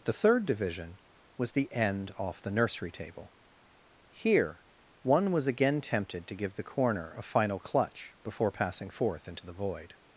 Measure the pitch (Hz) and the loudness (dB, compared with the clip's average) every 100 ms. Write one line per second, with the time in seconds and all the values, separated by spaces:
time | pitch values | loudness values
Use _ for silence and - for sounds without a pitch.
0 | - - 214 247 190 104 95 85 85 90 | -2 2 4 4 2 0 -2 -4 -10 -14
1 | _ - _ - 120 139 139 120 107 98 | _ -20 _ -4 -2 0 -2 0 2 0
2 | 98 - 95 - 101 104 117 - 87 - | -4 -4 -6 -4 -2 2 2 0 -8 -8
3 | 82 - - _ _ _ _ _ _ _ | -12 -12 -18 _ _ _ _ _ _ _
4 | _ - 220 190 82 - - _ _ _ | _ -2 4 4 4 -4 -20 _ _ _
5 | 127 147 196 170 139 120 135 147 - 110 | 4 4 6 2 0 2 2 2 0 -2
6 | 95 87 85 98 98 95 - - 123 101 | -2 -8 -10 -6 -6 -6 -6 0 2 0
7 | 82 - - 117 107 98 - 139 107 - | -4 -12 0 2 2 -2 0 0 0 -6
8 | - - 110 - 107 - 95 - 98 - | -18 -12 -12 -2 -2 0 -2 -2 -10 -2
9 | 117 78 - 85 90 87 101 82 80 - | -2 -2 -10 -14 -14 -6 -6 -6 -12 -20
10 | _ | _